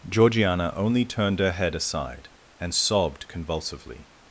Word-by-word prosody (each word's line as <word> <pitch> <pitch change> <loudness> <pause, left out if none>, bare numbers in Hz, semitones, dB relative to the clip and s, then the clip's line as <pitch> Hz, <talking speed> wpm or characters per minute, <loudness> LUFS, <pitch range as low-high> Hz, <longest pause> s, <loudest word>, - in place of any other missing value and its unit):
Georgiana 110 -7 +3
only 120 +5 +1
turned 105 -5 -1
her 95 -1 +2
head 90 -2 -2
aside, - - -4 0.3
and 85 0 -6
sobbed - - +2
convulsively. 80 -2 -9
95 Hz, 125 wpm, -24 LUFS, 85-115 Hz, 0.3 s, Georgiana